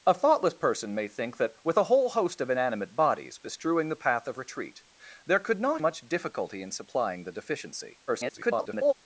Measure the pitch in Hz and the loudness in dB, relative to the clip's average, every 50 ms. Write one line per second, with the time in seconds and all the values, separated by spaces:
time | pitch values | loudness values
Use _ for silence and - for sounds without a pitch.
0 | _ 190 180 - - 294 311 - 196 170 - - - 131 110 - - 104 101 107 | _ 4 4 6 6 4 4 4 2 -2 0 2 0 0 0 0 -4 -6 -4 -4
1 | 107 101 - - 117 120 120 - 123 113 - - _ 160 165 214 190 - 247 277 | -4 -4 -4 -6 -6 -6 -2 -2 -2 -2 -2 -4 _ 2 2 2 4 6 4 4
2 | 262 240 - 226 190 175 - - 139 123 127 127 127 127 113 101 98 92 107 143 | 4 2 2 0 0 0 0 -4 -2 0 2 2 2 0 0 -2 -4 -4 0 2
3 | 156 143 110 78 67 64 - - - 110 - - - 160 170 165 156 160 156 - | 4 4 4 0 -4 -14 -16 -14 -12 -12 -12 -4 -2 0 0 2 0 -2 -4 -2
4 | - 139 123 117 - 131 123 127 127 - - - 98 69 - - _ _ _ _ | 0 0 0 0 -2 -6 -10 -10 -12 -12 -10 -10 -10 -10 -12 -20 _ _ _ _
5 | - - - - _ 151 180 196 196 - 226 185 233 277 311 311 156 160 165 - | -20 -20 -20 -16 _ 0 0 2 2 0 -2 0 0 -2 0 2 0 -2 -2 -2
6 | - 120 165 170 - 156 - 120 95 85 104 95 95 95 - - - - - 135 | -6 -4 -4 -4 -4 -4 -4 -4 -6 -4 -6 -10 -10 -10 -10 -12 -12 -4 -2 -2
7 | 117 101 92 90 87 95 85 104 - - 151 - - 82 - - - - - _ | 0 0 -2 -6 -8 -10 -10 -10 -6 -6 -6 -6 -6 -12 -12 -12 -14 -14 -18 _
8 | _ - 120 - 123 127 - - - 240 - - - - - - - 294 539 _ | _ -4 -2 -2 -2 -8 -8 -4 -2 0 0 0 -2 -4 -4 0 2 2 2 _
9 | _ | _